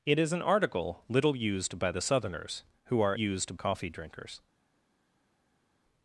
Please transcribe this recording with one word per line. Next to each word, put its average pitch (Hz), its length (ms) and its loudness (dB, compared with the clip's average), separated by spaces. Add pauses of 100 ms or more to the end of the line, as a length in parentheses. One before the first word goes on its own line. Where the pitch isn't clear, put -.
It 147 140 4
is 160 160 2
an 175 80 -2
article 92 680 0
little 135 260 4
used 101 420 -2
by 90 140 2
the 87 100 -2
Southerners, 87 640 -2 (220)
who 117 160 2
are 98 120 4
used 98 460 -2
coffee 95 320 -4
drinkers. - 500 -14 (1600)